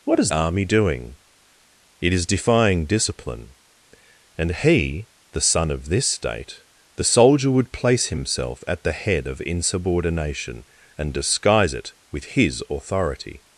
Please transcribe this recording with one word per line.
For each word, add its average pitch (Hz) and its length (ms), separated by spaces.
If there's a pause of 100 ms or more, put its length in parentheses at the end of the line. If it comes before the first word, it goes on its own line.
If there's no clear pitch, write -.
What 320 160
is 262 120
army 82 320
doing? 82 540 (800)
It 90 140
is 87 120
defying 101 600
discipline; 60 640 (880)
and 120 140
he, 92 560 (240)
the - 100
son 82 280
of 67 200
this 95 180
State, - 540 (340)
the - 80
soldier 135 460
would 127 200
place 123 360
himself 67 600
at 85 180
the 82 100
head 73 340
of 67 140
insubordination, 82 1200 (320)
and 76 160
disguise 85 600
it - 180 (200)
with - 240
his 73 340
authority. 76 760 (140)